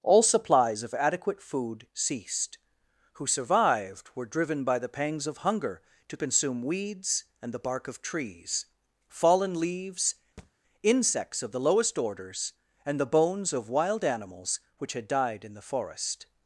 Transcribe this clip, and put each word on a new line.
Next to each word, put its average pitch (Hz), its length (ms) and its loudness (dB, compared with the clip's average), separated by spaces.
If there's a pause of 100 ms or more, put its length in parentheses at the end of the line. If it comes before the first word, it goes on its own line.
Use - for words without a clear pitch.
All 214 200 8
supplies 123 580 4
of 117 140 -8
adequate 175 480 0
food 117 500 -6
ceased, - 640 -4 (560)
who 143 140 -8
survived 127 880 2
were 127 100 -4
driven 151 380 -2
by 127 160 2
the 120 100 -6
pangs 151 380 -4
of 151 100 -8
hunger 175 460 -2 (240)
to 139 100 -12
consume 131 460 0
weeds 190 640 -4 (140)
and 120 140 -8
the 120 80 -8
bark 127 260 -6
of 131 140 -12
trees, 104 640 -6 (420)
fallen 180 520 4
leaves, 180 560 -2 (680)
insects 214 600 2
of 110 100 -8
the 127 80 -4
lowest 185 380 2
orders 98 560 -6 (320)
and 143 120 -2
the 139 80 0
bones 175 460 2
of 113 180 -4
wild 180 360 0
animals 95 540 -4 (180)
which - 160 -8
had 117 120 -6
died 120 380 -2
in 104 100 -14
the 101 80 -16
forest. - 640 -6 (200)